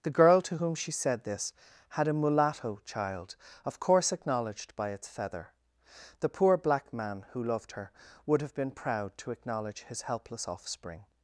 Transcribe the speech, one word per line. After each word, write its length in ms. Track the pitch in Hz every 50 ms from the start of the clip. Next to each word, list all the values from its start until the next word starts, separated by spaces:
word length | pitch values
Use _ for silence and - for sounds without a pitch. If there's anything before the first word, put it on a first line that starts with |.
| -
The 60 | 160
girl 320 | 139 - 165 165 180 185
to 160 | 180 - 175
whom 200 | 160 170 170 165
she 160 | - - -
said 320 | 151 - - 143 123 117 -
this 280 | 107 101 98 - - _ _ - - - - _ _
had 180 | - - 151
a 60 | 156 151
mulatto 680 | 151 151 147 147 151 147 151 151 - - 113 101 98 _
child, 500 | - - 117 101 98 95 90 87 - - _ - - - - _
of 140 | 127 - -
course 320 | - - 185 185 175 -
acknowledged 640 | 190 175 - 151 131 123 117 110 101 - - - -
by 160 | - 107 104
its 160 | 101 98 -
feather. 460 | - - - 104 98 - 87 80 - _ _ _ _ _ _ _ _ - - - - - _
The 80 | - 151
poor 260 | - - 190 190 185
black 380 | 170 - 156 143 139 - - -
man 320 | 117 110 104 101 98 98 -
who 120 | - 127 117
loved 300 | 117 117 110 - - -
her 180 | 104 101 - _ - - - - - _
would 160 | - 151 143
have 120 | 151 143 _
been 180 | - 135 135
proud 460 | 135 - - 143 117 107 101 95 _
to 140 | - - 127
acknowledge 520 | 117 _ _ 123 113 110 107 107 104 - -
his 200 | - 120 - -
helpless 440 | - 123 110 _ - 120 110 -
offspring. 580 | - 87 - - - - - - 90 85 85 101 _ _ _